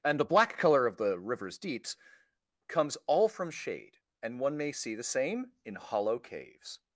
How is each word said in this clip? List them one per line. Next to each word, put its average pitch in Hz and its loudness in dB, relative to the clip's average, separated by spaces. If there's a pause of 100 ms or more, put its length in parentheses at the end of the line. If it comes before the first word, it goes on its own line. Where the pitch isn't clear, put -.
And 147 2
the 147 4
black 202 4
color 143 6
of 98 -2
the 98 0
river's 120 -6
deeps 139 -8 (680)
Comes 147 0 (100)
all 185 6
from 180 -4
shade; 71 -10 (260)
and 117 -8
one 139 0
may 147 -4
see 113 -6
the 113 -10
same 190 -2 (140)
In 104 -10
hollow 107 -2
caves. - -14 (140)